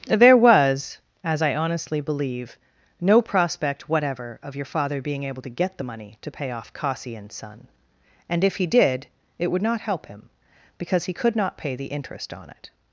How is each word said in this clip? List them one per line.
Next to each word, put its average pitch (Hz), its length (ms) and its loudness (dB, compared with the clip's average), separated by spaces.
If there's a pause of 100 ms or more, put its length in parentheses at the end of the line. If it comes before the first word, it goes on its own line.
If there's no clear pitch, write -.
There 247 300 8
was, 147 600 4 (260)
as 156 180 0
I 143 140 2
honestly 160 460 -2
believe, 135 560 -4 (420)
no 208 220 6
prospect 170 680 -2
whatever 135 540 -4
of 143 120 -10
your 139 100 -6
father 143 360 -2
being 139 220 -4
able 135 180 -6
to 131 80 -10
get 175 280 -2
the 143 60 -6
money 110 400 -10
to 147 100 -10
pay 135 200 -6
off 117 220 -10
Cossey 131 420 -6
and 101 160 -14
Son, 107 360 -16 (600)
and 170 160 0
if 190 140 0
he 185 100 0
did, 156 400 2 (300)
it 180 140 -2
would 180 100 0
not 226 200 -2
help - 260 -6
him, 104 220 -18 (480)
because 175 280 0
he 180 80 -4
could 226 220 0
not 208 220 -2
pay 135 180 -4
the 135 120 -8
interest - 460 -8
on 92 160 -14
it. - 220 -20 (220)